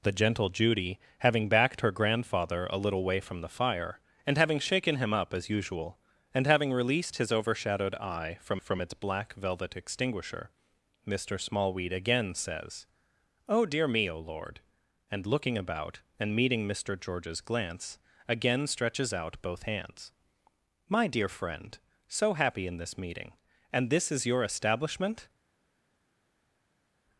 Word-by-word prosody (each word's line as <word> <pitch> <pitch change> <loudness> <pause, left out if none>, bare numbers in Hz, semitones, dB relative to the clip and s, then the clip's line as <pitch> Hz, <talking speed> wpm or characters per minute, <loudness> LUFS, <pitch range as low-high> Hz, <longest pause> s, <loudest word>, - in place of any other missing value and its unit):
The 100 - +3
gentle 110 0 +3
Judy, 95 -1 +2 0.2
having 115 -3 +5
backed 115 +5 +6
her 115 - +4
grandfather 100 -4 +1
a 95 - 0
little 95 -1 0
way 95 0 +1
from 95 -3 -9
the 80 - -8
fire, 115 -9 -1 0.3
and 140 0 +2
having 160 -2 +6
shaken 170 0 +3
him 120 -5 0
up 110 - 0
as 90 -1 -4
usual, 95 -5 -4 0.3
and 130 +1 +2
having 150 -3 +6
released 130 +8 +1
his 120 -3 0
overshadowed 110 -3 +1
eye 85 -4 -6
from 100 -2 -3
from 90 - -2
its 90 - -6
black 100 +3 -4
velvet 95 -4 -4
extinguisher, 130 -3 -4 0.6
Mister - - -3
Smallweed 95 -3 -1
again 100 +1 +2
says, - - -6 0.6
"Oh, 230 +3 +5
dear 155 -3 +2
me! 110 -7 +3
O 80 - -8
Lord!" 80 -1 -11 0.5
and 100 -1 -5
looking 130 -2 +1
about 95 -3 -6 0.2
and 105 +1 -1
meeting 120 -3 +3
Mister 100 -1 -3
George's 85 -3 -6
glance, 110 -7 -4 0.3
again 125 +4 +2
stretches 120 -1 0
out 80 -3 -6
both 90 +2 -6
hands. 105 -5 -6 0.7
"My - - +4
dear - - 0
friend! - - -8 0.3
So 215 -1 +2
happy 100 - +1
in 90 -1 -7
this 85 +2 -8
meeting! 85 -2 -9 0.4
And 125 -1 +2
this 165 +3 +3
is 130 -5 0
your 125 +1 +3
establishment? 155 - -1
110 Hz, 150 wpm, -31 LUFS, 95-125 Hz, 0.7 s, backed